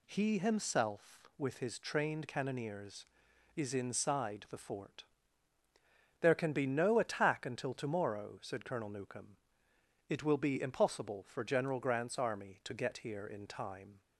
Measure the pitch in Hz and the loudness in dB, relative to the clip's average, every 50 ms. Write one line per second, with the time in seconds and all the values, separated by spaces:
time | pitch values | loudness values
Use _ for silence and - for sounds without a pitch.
0 | _ - - 196 208 220 220 185 170 233 220 208 - - - 143 113 107 104 - | _ -4 0 2 2 2 2 2 2 2 2 2 0 2 4 4 4 4 0 -6
1 | - - - - - - _ - 147 127 - - 131 120 - - - - - 151 | -14 -20 -20 -20 -20 -20 _ -2 -2 -2 0 -2 -4 -4 -4 -6 -8 0 2 2
2 | 147 156 156 156 151 - - 147 131 135 131 123 117 110 101 101 101 101 - - | 2 2 -2 -4 -6 -2 -2 -2 0 0 -2 -2 -4 -4 -6 -6 -10 -12 -14 -16
3 | - _ _ _ _ _ _ _ _ _ _ 170 151 120 135 131 123 123 127 - | -18 _ _ _ _ _ _ _ _ _ _ -4 -2 0 0 0 0 0 -2 0
4 | - 151 143 139 123 104 104 101 - - - 107 - - 113 98 98 - _ - | 2 2 2 2 2 -2 -4 -6 -10 -12 -12 -12 -6 -6 -6 -6 -6 -12 _ -18
5 | - _ _ _ _ _ _ _ _ _ _ _ _ _ _ _ _ _ _ _ | -20 _ _ _ _ _ _ _ _ _ _ _ _ _ _ _ _ _ _ _
6 | _ _ _ _ - 165 160 - 175 156 139 147 139 135 135 147 170 202 226 226 | _ _ _ _ 6 6 6 6 2 0 2 2 2 2 2 4 4 6 6 4
7 | 185 - - - 220 170 120 - - 139 120 - - 139 151 - - 143 151 180 | 4 2 2 4 4 4 4 2 -2 -6 -6 -4 -4 -6 -4 -2 -2 0 2 2
8 | 170 127 107 104 104 101 104 95 - - - 120 - - 131 120 110 104 101 101 | 2 2 0 -2 -6 -8 -12 -12 -8 -8 -8 -6 -6 -4 -4 -4 -4 -4 -6 -8
9 | 95 _ - 104 98 104 98 _ _ _ _ _ _ _ _ _ _ _ _ _ | -10 _ -12 -14 -14 -16 -20 _ _ _ _ _ _ _ _ _ _ _ _ _
10 | _ _ 160 135 139 151 147 139 147 147 135 131 - 131 - - 214 - - - | _ _ -4 0 4 2 4 4 4 2 2 2 0 -4 4 4 4 4 4 -4
11 | 117 113 104 98 - - - 127 113 101 135 127 127 139 135 139 - 135 120 117 | -6 -6 -6 -8 -10 -8 -6 -6 -2 2 2 2 2 2 -2 0 2 2 2 2
12 | 120 120 - - 127 113 107 98 101 98 95 - _ - 127 107 123 120 - - | 0 -2 -2 0 0 0 0 -2 -6 -12 -14 -14 _ -10 -4 -2 -2 -2 -2 -4
13 | - 120 107 101 101 107 107 101 101 - - - 123 101 95 95 98 101 101 101 | -8 -6 -6 -6 -6 -8 -10 -10 -10 -10 -8 -6 -6 -6 -8 -10 -14 -18 -20 -20
14 | _ _ _ | _ _ _